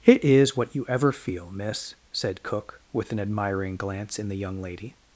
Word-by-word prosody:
"It 235 -2 +10
is 135 -1 +7
what 120 +3 0
you 135 -5 -3
ever 125 +3 +4
feel, 90 -9 -7
miss," 100 +2 -5 0.2
said - - -2
cook - - -6
with - - -3
an 110 - -2
admiring 100 -2 -2
glance 100 +2 -5
in 105 -1 -5
the 100 - -5
young 95 -1 -6
lady. 90 -2 -10
100 Hz, 200 wpm, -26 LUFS, 95-125 Hz, 0.2 s, It